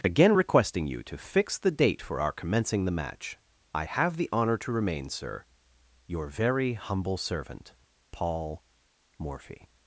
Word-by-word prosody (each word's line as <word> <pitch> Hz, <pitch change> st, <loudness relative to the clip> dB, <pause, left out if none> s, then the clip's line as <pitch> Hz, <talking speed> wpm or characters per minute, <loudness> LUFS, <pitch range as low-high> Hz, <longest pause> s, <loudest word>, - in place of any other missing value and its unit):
Again 165 Hz, -, +8 dB
requesting 130 Hz, -, +4 dB
you 60 Hz, -4 st, -6 dB
to -, -, -11 dB
fix 195 Hz, +2 st, +1 dB
the 190 Hz, -, +2 dB
date 150 Hz, -, +3 dB
for -, -, -6 dB
our -, -, +1 dB
commencing 110 Hz, -3 st, 0 dB
the 90 Hz, -, 0 dB
match, 80 Hz, -4 st, -6 dB, 0.4 s
I -, -, -2 dB
have 170 Hz, +1 st, +1 dB
the 170 Hz, -, -2 dB
honor 115 Hz, +1 st, +3 dB
to 125 Hz, -, -5 dB
remain, 85 Hz, -, -2 dB
sir, -, -, -7 dB, 0.6 s
Your 80 Hz, -4 st, -5 dB
very 125 Hz, -, +1 dB
humble 95 Hz, -3 st, -3 dB
servant, -, -, -6 dB, 0.4 s
PAUL 80 Hz, -2 st, -4 dB, 0.6 s
MORPHY. 70 Hz, -3 st, -11 dB
100 Hz, 150 wpm, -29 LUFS, 80-125 Hz, 0.6 s, Again